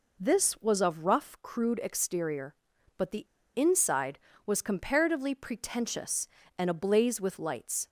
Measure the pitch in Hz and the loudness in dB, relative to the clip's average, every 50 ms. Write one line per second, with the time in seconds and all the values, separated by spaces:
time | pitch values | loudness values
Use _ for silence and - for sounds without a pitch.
0 | _ _ _ _ 185 233 339 403 - - - - - 220 214 190 196 175 160 160 | _ _ _ _ 2 2 4 4 4 2 0 0 0 2 2 4 4 2 0 0
1 | 156 180 220 285 - - - _ - - - 240 233 233 240 - - 196 - - | 2 2 2 2 0 -6 -20 _ -16 -8 -4 0 0 0 0 -2 -4 -6 -4 -4
2 | - - - 175 170 156 151 139 135 147 - _ _ _ _ _ _ _ _ - | -4 -2 -2 -2 -2 -2 -4 -4 -6 -10 -14 _ _ _ _ _ _ _ _ -4
3 | 190 185 - 214 - _ _ _ _ _ _ - 285 339 370 359 - - 147 135 | -4 -4 -4 -10 -10 _ _ _ _ _ _ 2 4 4 4 4 4 2 2 0
4 | 135 135 143 - _ _ - - _ - 208 - - - 202 175 - - 262 294 | -2 -4 -8 -12 _ _ -20 -12 _ -2 -2 -2 0 -2 -4 -2 -2 0 2 2
5 | 330 330 330 277 262 277 277 _ - - 247 202 - - - 240 233 - - 147 | 2 2 0 -2 -2 -4 -4 _ -6 -10 -10 -10 -8 -6 -4 -4 -4 -2 -4 -8
6 | - - - - - _ _ - - - _ - 180 180 170 160 190 196 208 220 | -6 -4 -4 -6 -6 _ _ -20 -20 -16 _ -2 0 0 0 0 0 4 4 4
7 | 233 247 233 - 185 190 - - 160 160 135 113 - - - - - _ | 4 4 0 -2 -4 -4 -4 -4 -6 -6 -6 -6 -6 -6 -6 -6 -4 _